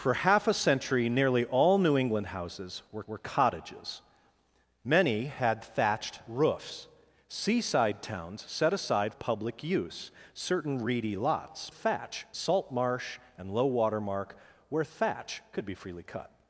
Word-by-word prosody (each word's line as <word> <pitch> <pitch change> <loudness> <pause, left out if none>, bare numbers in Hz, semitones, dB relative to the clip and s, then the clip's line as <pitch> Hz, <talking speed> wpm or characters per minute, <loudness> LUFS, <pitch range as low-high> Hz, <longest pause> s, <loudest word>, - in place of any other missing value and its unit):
For 125 -2 +2
half 200 +4 +5
a 220 - +6
century 130 - +3
nearly 125 -1 +3
all 170 +11 +6
New 165 -7 +5
England 115 -6 +1
houses 90 0 -8
were 110 -1 -9
were 110 -1 -9
cottages. - - -1 0.8
Many 130 - +4
had 120 -6 0
thatched 105 -1 -1
roofs. - - -1 0.4
Seaside 210 - +1
towns 90 +4 -9
set 155 +2 +2
aside 105 - 0
public 115 +3 -5
use 185 +4 -3 0.2
certain 150 -9 -2
reedy 110 -3 -1
lots - - -2
thatch - - -3
salt - - 0
marsh 125 0 -2 0.2
and 95 -2 -13
low 115 +6 +1
water 110 -5 +2
mark, 100 -1 -5 0.3
where - - 0
thatch - - -3
could - - -5
be 100 - -7
freely 90 -2 -13
cut. - - -12
120 Hz, 140 wpm, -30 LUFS, 105-150 Hz, 0.8 s, a